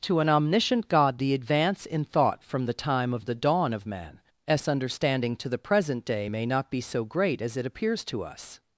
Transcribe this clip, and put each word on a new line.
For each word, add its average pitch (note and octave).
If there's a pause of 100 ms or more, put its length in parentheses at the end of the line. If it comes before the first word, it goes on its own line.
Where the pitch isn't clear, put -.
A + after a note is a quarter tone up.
To F3
an D#3
omniscient E3+
God C#3
the C3+
advance D3+
in D3+
thought C3+
from C3
the A#2
time B2+
of A#2+
the A#2+
dawn D3
of G#2
man F2+ (280)
s D3+
understanding C3
to -
the A#2+
present D3+
day G#2
may A2
not C3
be C3
so A#2+
great D#3
as A#2
it B2
appears A3
to G#2
us. - (160)